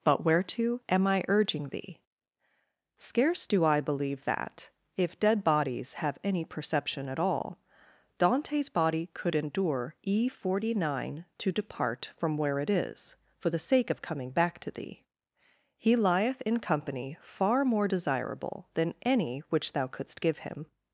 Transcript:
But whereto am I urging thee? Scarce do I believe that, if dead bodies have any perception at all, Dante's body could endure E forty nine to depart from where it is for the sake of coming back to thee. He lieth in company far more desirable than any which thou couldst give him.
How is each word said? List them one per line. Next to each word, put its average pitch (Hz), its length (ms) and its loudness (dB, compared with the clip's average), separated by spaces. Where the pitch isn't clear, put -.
But 151 200 4
whereto 190 640 2
am 190 160 4
I 190 220 2
urging 190 420 2
thee? - 300 -10
Scarce - 500 0
do 190 160 4
I 151 180 4
believe 139 440 -2
that, - 440 -6
if 180 240 -2
dead 214 240 2
bodies 139 520 0
have 147 280 -4
any 185 220 -2
perception 143 640 -4
at 135 100 -4
all, 170 400 -2
Dante's 277 520 2
body 160 440 0
could 170 200 -2
endure 151 680 0
E 214 240 2
forty 202 540 -2
nine 139 440 -2
to 190 120 0
depart 127 680 -4
from 156 200 -2
where 143 220 0
it 147 100 -2
is 151 460 -2
for 175 100 0
the 160 100 0
sake 262 300 2
of - 140 -2
coming 135 260 -6
back 170 300 0
to - 100 -8
thee. - 320 -10
He 226 200 4
lieth 214 480 2
in 226 160 0
company 143 640 -2
far 240 440 0
more 214 220 2
desirable 139 880 -2
than 165 280 0
any 156 460 0
which - 240 0
thou 135 160 0
couldst - 320 -10
give 160 200 0
him. - 260 -10